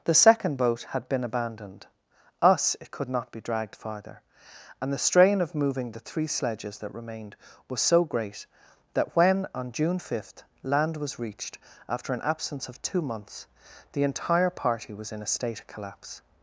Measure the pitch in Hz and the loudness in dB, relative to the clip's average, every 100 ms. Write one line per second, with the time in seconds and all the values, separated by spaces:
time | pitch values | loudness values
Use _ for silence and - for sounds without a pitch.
0 | - 160 220 226 180 131 123 117 - 131 | 4 8 8 8 0 2 2 2 -2 -6
1 | 131 131 120 120 117 110 101 98 - _ | -2 -2 0 -2 -2 -6 -12 -14 -20 _
2 | _ _ _ _ 175 175 - - - - | _ _ _ _ 6 6 2 -2 -10 -6
3 | 127 127 117 113 113 113 110 - 113 107 | -2 -2 -4 -10 -2 -2 -2 -8 -10 -8
4 | 107 104 _ _ - - - - 139 135 | -12 -18 _ _ -20 -20 -20 -8 -4 -2
5 | - 175 190 202 165 151 143 131 123 113 | 4 6 8 6 0 0 0 0 -4 -8
6 | - 165 156 - 127 110 104 - 107 113 | -6 -4 -2 -2 -2 -4 -8 -8 -8 -8
7 | 113 113 107 - - - _ 127 - 170 | -10 -10 -12 -16 -20 -20 _ -2 4 4
8 | 165 117 107 - - _ - _ _ 139 | 4 -2 -2 -8 -18 _ -20 _ _ -2
9 | - - 180 190 190 127 127 117 160 180 | 0 4 4 4 -2 -6 -6 0 0 0
10 | - 113 - - - _ 135 143 160 156 | -4 -6 -6 -20 -20 _ 0 0 0 -2
11 | 143 - 113 104 - - - - - 120 | -6 -6 -8 -6 -12 -14 -20 -20 -6 -6
12 | - 123 - 160 - 139 - - - 185 | -2 -2 -2 -4 -6 -8 -10 -10 -4 -2
13 | 147 113 104 - - _ - - - 147 | -2 -6 -8 -18 -18 _ -20 -20 -8 0
14 | 139 135 - 170 180 180 127 117 - 104 | 0 0 0 2 2 2 -2 -2 -6 -10
15 | 107 107 107 - 120 113 - - 101 - | -8 -6 -6 -2 -4 -4 -12 -10 -10 -12
16 | - - _ _ | -18 -18 _ _